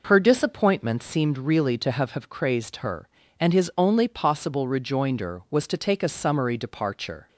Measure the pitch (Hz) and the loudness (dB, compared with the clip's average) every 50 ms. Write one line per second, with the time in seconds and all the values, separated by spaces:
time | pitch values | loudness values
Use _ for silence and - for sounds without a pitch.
0 | - - 202 196 180 233 254 247 - - - - 220 196 196 - - 117 113 120 | 4 6 4 6 8 6 4 4 2 -4 0 2 2 2 2 2 0 -2 -2 -2
1 | - - - 165 156 151 143 131 131 147 160 160 147 131 120 113 - 139 117 123 | -4 -4 -2 0 2 2 0 -2 0 2 2 2 2 2 0 0 -2 -2 0 0
2 | 139 120 - 139 - _ - - 160 131 127 117 113 - - - - 110 90 78 | -2 -2 -4 -10 -10 _ -8 -4 -2 0 0 -2 -2 -6 -12 -8 -6 -6 -6 -6
3 | - _ _ _ _ _ _ _ 165 175 170 190 180 170 - - 180 196 214 226 | -10 _ _ _ _ _ _ _ 0 2 4 2 2 2 0 2 2 4 4 2
4 | 233 240 _ - - 151 151 147 - 160 139 143 135 127 135 135 127 - 139 131 | 0 0 _ 0 0 0 0 0 -4 -4 -2 -2 -2 0 -2 -4 -2 -2 -2 -2
5 | 139 135 131 117 - 87 90 90 - _ - 151 147 - - - - 208 202 196 | 0 0 -2 -4 -4 -6 -8 -10 -10 _ -2 -2 -2 -2 -6 -4 -2 -2 -2 0
6 | - 160 - - - 156 147 143 127 123 120 113 120 113 - - 110 101 101 - | -2 -6 -4 -2 -2 0 0 0 0 -2 -2 -4 -6 -10 -8 -6 -6 -6 -6 -6
7 | - - 82 76 - _ _ | -10 -12 -12 -14 -16 _ _